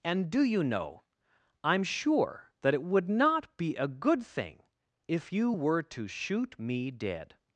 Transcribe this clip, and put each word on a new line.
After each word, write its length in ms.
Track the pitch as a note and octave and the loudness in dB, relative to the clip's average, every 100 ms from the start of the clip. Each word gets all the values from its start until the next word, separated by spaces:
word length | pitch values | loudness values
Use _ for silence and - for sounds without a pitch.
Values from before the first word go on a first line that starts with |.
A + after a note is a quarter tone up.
"And 260 | E3+ F#3 E3+ | 0 0 0
do 140 | A#3 | 2
you 200 | C4+ G#3+ | 2 2
know, 400 | C#3+ G#2 D#2 D2 _ _ _ _ _ _ | 2 0 -2 -10 _ _ _ _ _ _
I'm 200 | D3+ F#3 | 0 2
sure 680 | F#3 - D4 D4+ - F2 - _ | 0 -2 2 4 2 -2 -20 _
that 120 | C3+ | 2
it 80 | C#3 | 2
would 280 | E3+ G3 F3+ | 2 2 2
not 380 | A3 D4 D#4+ - - | 2 4 2 -4 -4
be 180 | E3+ - | -4 -2
a 120 | C#3 | -4
good 360 | C3 A#3+ D#4+ | 0 0 0
thing 380 | A3+ - F2+ - _ _ _ _ - | -2 -8 -8 -12 _ _ _ _ -4
if 240 | D#3+ - | -4 -2
you 200 | G3 A#3+ | 0 0
were 320 | G#3 D3 E3 | 0 0 0
to 240 | D#3 - G#2 | -2 -10 -8
shoot 520 | - - G#3 B3 - | -8 -4 -4 -4 -6
me 320 | A2+ B2 B2+ | -6 -4 -6
dead! 440 | A#2+ G#2+ E2+ - - _ | -6 -6 -6 -10 -20 _